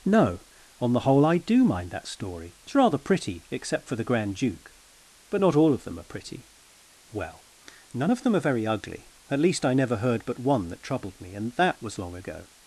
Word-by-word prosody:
No, 205 - +4 0.4
on 125 0 +1
the 120 - +2
whole, 135 +2 +6
I 165 +2 +4
do 225 +9 +4
mind 90 - 0
that - - -9
story. 85 -1 -10
It's - - -14
rather 255 -5 +6
pretty, 105 - -2
except - - -4
for - - -4
the 115 - -4
Grand 110 -5 -1
Duke. 100 -5 -4 0.6
But 205 -1 -1
not 180 -6 +4
all 155 -1 +7
of - - -7
them - - -11
are - - -15
pretty." - - -14 0.6
"Well, - - -9 0.5
none 140 - 0
of 250 +1 +1
them 245 -7 +2
are - - +4
very 125 -9 0
ugly; 110 -2 -5 0.2
at 140 0 0
least 175 0 +2
I 130 -3 +3
never 130 -3 +2
heard 120 0 -1
but 125 0 -6
one 130 -8 +1
that 90 - -13
troubled 100 -9 -7
me, 90 - -16
and 110 +4 -7
that 180 -5 +2
was 105 -3 -9
long 90 -3 -9
ago." 90 - -13
125 Hz, 220 wpm, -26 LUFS, 100-170 Hz, 0.6 s, all